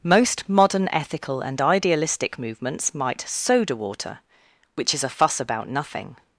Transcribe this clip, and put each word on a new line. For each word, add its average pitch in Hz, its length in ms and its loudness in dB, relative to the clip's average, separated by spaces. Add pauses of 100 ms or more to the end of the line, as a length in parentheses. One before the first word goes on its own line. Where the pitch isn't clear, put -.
Most 202 460 4
modern 196 380 4
ethical 147 540 -4
and 135 200 -4
idealistic 160 760 2
movements 123 560 -6
might 131 260 -4
soda 220 560 0
water, 104 440 -8 (540)
which - 200 0
is 143 100 -2
a 127 60 -2
fuss - 300 2
about 113 280 -4
nothing. 131 480 -6 (220)